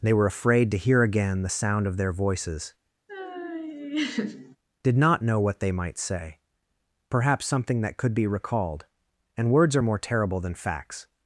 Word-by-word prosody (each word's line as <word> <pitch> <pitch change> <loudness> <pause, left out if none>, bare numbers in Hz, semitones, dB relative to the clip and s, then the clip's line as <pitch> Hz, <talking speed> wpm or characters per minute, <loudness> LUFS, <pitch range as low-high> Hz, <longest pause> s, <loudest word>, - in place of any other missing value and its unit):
They 110 -1 +3
were 105 -1 +5
afraid 120 +3 +3
to 105 - 0
hear 120 +6 +5
again 100 -4 +1
the 95 - -3
sound 105 +1 0
of 95 0 -4
their 95 -1 0
voices; 90 -4 -4 2.1
did 130 -2 +4
not 155 -1 +5
know 110 -2 +1
what 100 0 0
they 95 -1 -1
might 90 -2 -5
say 80 -4 -6 0.7
perhaps 130 +2 +2
something 125 -4 0
that 105 - -4
could 125 -4 0
be 110 -2 +1
recalled; 100 -5 -3 0.5
and 115 +1 +1
words 150 0 +6
are 140 - +4
more 110 -3 +1
terrible 100 -4 -1
than 90 -1 -6
facts. - - -7
105 Hz, 165 wpm, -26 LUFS, 95-120 Hz, 2.1 s, words